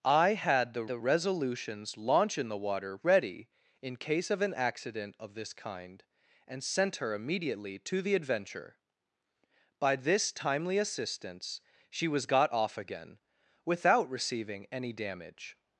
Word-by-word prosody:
I 170 +7 +7
had 135 - +2
the 120 -2 -4
the 125 -2 -4
Resolution's 125 - -1
launch 200 - +3
in 120 - -2
the 105 - -4
water 95 -1 -4
ready, 180 - +3 0.3
in 130 -1 -8
case 155 +7 -1
of 205 -2 0
an 205 -2 +2
accident 110 - -3
of 110 -2 -14
this 110 -2 -8
kind, 95 -5 -12 0.4
and 130 +1 -10
sent 190 +6 +1
her 110 - -3
immediately 105 - -4
to 185 - -2
the 200 +1 +2
Adventure. 120 - -3 1.0
By 135 -1 +4
this 165 +11 +3
timely 160 +6 -1
assistance, 205 - -3 0.3
she 165 - -1
was 145 -5 0
got 135 +3 +5
off 110 -2 0
again, - - -10 0.5
without 175 -4 +5
receiving 110 -5 -4
any 125 -2 -5
damage. 100 -6 -9
130 Hz, 145 wpm, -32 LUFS, 105-170 Hz, 1.0 s, I